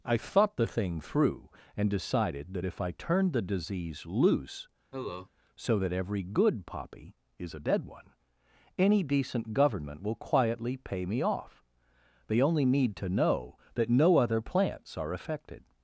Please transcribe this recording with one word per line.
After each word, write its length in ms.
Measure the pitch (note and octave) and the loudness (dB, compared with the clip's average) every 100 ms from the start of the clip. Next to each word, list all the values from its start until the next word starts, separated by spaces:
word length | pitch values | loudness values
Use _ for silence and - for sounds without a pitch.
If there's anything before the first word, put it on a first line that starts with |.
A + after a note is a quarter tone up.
I 140 | - A#2+ | 0 -2
thought 400 | - F#3+ G#3+ - | 2 2 2 2
the 80 | |
thing 340 | A#2 - F#2+ E2 | 0 0 -2 -4
through, 500 | - C#3+ C3+ C#2 - - - - | -2 2 2 0 -14 -20 -12 -2
and 120 | G#2 | 0
decided 640 | G2 - B2 G2+ C#2 E2+ | 0 0 0 0 -2 -6
that 100 | F#2 | -4
if 160 | F2+ - | -4 -2
I 120 | F2+ | -6
turned 420 | - - F#3 F#3+ | -4 -2 2 2
the 80 | C#3 | 0
disease 640 | F#2 G2 E2 F#2+ E2+ D2 E2 | 0 -4 -2 -4 -4 -8 -4
loose, 640 | G2+ F3+ C3+ C2 - - _ _ C3+ A2 F2+ F#2 _ _ - | 2 4 4 -2 -14 -16 _ _ -10 -8 -8 -12 _ _ -8
so 220 | - G#2+ | 0 0
that 140 | F#2+ | 2
every 300 | F2+ F#2 G2+ | 0 -2 -4
good 440 | F2+ A2+ A3 B2 - | -2 2 2 0 -8
poppy 480 | D#2 C2+ - D#2 - _ _ | -10 -10 -14 -18 -20 _ _
is 160 | F2 | -10
a 60 | D#2 | -6
dead 260 | D2+ - F#2+ | -2 -2 -4
one, 240 | - - _ _ _ _ _ _ - | -16 -20 _ _ _ _ _ _ 0
any 260 | F#3+ G#3 | 4 4
decent 500 | D3 C#3+ C3 A#2+ A2+ | 2 0 0 -4 -2
government 480 | A2 C#3+ G#2 D2 D2+ | 2 2 2 -6 -6
will 140 | G2+ A2+ | -6 -6
quietly 600 | - C#3 A#2 A2+ A#2 C3 | 0 2 2 0 -4 -6
pay 300 | - F#2 F#2 | -6 -4 -2
me 160 | A#2 | -2
off. 400 | F3+ C#3 - _ _ _ _ _ _ _ _ | -2 -4 -8 _ _ _ _ _ _ _ _
They 140 | A2 | 2
only 240 | C#3+ D#3+ C3 | 2 4 4
need 300 | C#3 B2 G2+ | 4 2 0
to 120 | F#2 | -2
know 480 | G2 E3 E2 B1+ - - - | 2 2 0 -4 -16 -8 -2
that 140 | A2+ | 2
no 280 | B2 E3 E3 | 6 6 6
other 240 | A#2 A2+ | 4 0
plants 560 | - F3+ F3+ - - - | 0 0 0 -2 -10 -6
are 160 | D#2 | -4
affected. 500 | F#2 - D#3 - A#1+ _ _ | -4 -6 -8 -8 -18 _ _